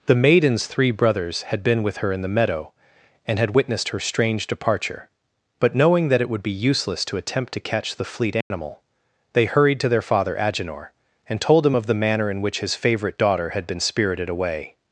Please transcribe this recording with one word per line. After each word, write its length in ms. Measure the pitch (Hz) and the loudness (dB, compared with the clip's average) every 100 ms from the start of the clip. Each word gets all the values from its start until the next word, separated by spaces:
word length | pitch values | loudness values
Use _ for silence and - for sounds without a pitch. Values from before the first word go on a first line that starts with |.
| - | 4
The 80 | |
maiden's 500 | 123 131 175 151 113 | 4 6 6 4 0
three 240 | - - 131 | -2 0 0
brothers 540 | 104 117 98 87 - | 4 2 2 -4 -6
had 200 | - 104 | -6 -2
been 200 | 98 113 | 0 2
with 140 | 104 - | 0 -2
her 140 | 101 | -4
in 120 | 95 | -2
the 120 | 95 | -2
meadow, 360 | 104 107 80 78 _ _ _ _ _ - | 0 0 -2 -6 _ _ _ _ _ -4
and 100 | 104 | -2
had 200 | 110 123 | 2 2
witnessed 340 | 139 110 - | 2 -4 -4
her 100 | 98 | -6
strange 460 | - - 113 110 - | -4 0 0 0 -4
departure, 640 | 110 - 101 - - - _ _ _ _ _ | -2 -2 -2 -4 -10 -16 _ _ _ _ _
but 160 | 123 123 | 0 4
knowing 320 | 156 175 160 | 4 4 2
that 140 | 123 | 2
it 80 | 120 | 0
would 120 | 110 | -2
be 260 | 104 98 120 | -4 -2 0
useless 360 | 139 - 87 - | 0 -2 -6 -4
to 120 | 95 | -6
attempt 340 | - 135 123 | -4 -6 -6
to 60 | - | -8
catch 360 | - 110 - - | -4 -4 -4 -8
the 100 | 98 | -10
fleet 280 | - 110 | -4 -2
animal, 460 | 110 - 92 76 - _ _ _ _ _ | -2 -4 -8 -8 -14 _ _ _ _ _
they 100 | 123 | 0
hurried 360 | 110 147 143 135 | 4 4 4 2
to 80 | 131 | 0
their 120 | 117 | 0
father, 360 | - 107 95 90 | 2 0 0 -2
Agenor, 540 | 104 104 87 73 - _ _ _ _ | -2 -2 -8 -10 -14 _ _ _ _
and 140 | 110 | -4
told 240 | - 160 147 | 4 4 4
him 100 | |
of 140 | 127 110 | 0 0
the 80 | 107 | 0
manner 340 | 107 110 104 | 2 0 -2
in 120 | 98 | -2
which 180 | 101 - | -4 -4
his 160 | 101 - | -6 -2
favorite 420 | 120 113 101 - | 0 0 -2 2
daughter 320 | 104 92 85 | 2 2 -2
had 160 | 104 87 | -6 -6
been 140 | 87 | -6
spirited 500 | - - 101 90 87 | -4 0 -2 -2 -4
away. 460 | 87 90 78 73 _ _ | -4 -4 -4 -10 _ _